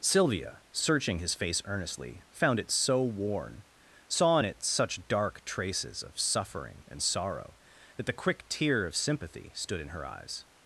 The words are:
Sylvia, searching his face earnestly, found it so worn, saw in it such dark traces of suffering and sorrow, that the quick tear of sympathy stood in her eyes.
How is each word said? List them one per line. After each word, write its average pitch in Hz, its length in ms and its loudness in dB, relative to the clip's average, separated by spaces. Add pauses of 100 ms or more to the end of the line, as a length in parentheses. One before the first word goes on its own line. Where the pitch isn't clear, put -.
Sylvia, 131 560 4 (120)
searching 131 480 2
his 87 160 -2
face 85 300 0
earnestly, 82 680 -6
found 131 280 2
it - 120 -4
so 131 320 4
worn, 101 600 -2 (440)
saw 165 320 6
in 131 80 6
it - 180 -4
such - 440 0
dark 104 380 0
traces - 560 -4
of - 160 -12
suffering 76 720 -4
and 71 140 -8
sorrow, 90 540 -2 (420)
that 113 100 -4
the 120 60 -2
quick - 340 -2
tear 135 380 2
of 80 100 -4
sympathy - 600 -4
stood 90 260 -6
in 71 80 -8
her 80 160 -8
eyes. 50 400 -10 (200)